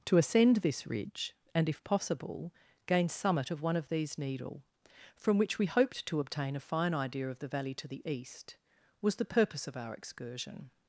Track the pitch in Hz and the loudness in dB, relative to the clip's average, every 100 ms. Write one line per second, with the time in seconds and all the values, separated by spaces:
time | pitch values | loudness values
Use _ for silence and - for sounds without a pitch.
0 | - 175 - 226 240 220 170 - - 113 | 6 4 6 6 8 6 2 -2 -4 -4
1 | - - - _ _ 165 156 151 - 196 | -4 -8 -10 _ _ 0 0 -2 -2 -2
2 | - 147 - - 170 _ _ _ - 180 | 0 -4 -4 -8 -10 _ _ _ 0 2
3 | 175 - 202 165 131 151 160 170 147 160 | 2 0 0 0 0 -2 0 -2 -2 -4
4 | 156 - 139 131 131 143 _ _ _ - | -4 -4 -4 -4 -8 -12 _ _ _ -20
5 | - _ - 202 208 - 196 - 269 - | -20 _ 2 4 2 2 2 4 2 0
6 | - 156 139 - 135 139 - 160 175 156 | -4 -2 -2 -4 -2 -4 -2 0 0 0
7 | 131 135 131 127 139 139 135 131 135 135 | -2 -4 -6 -6 -6 -4 -4 -8 -10 -8
8 | 170 131 127 - - - _ _ _ _ | -6 -6 -8 -16 -20 -20 _ _ _ _
9 | 208 - 226 - 214 147 - 127 117 - | -2 0 0 4 4 0 -10 -8 -8 -10
10 | - - 123 123 - - 135 _ | -12 -12 -10 -8 -10 -12 -16 _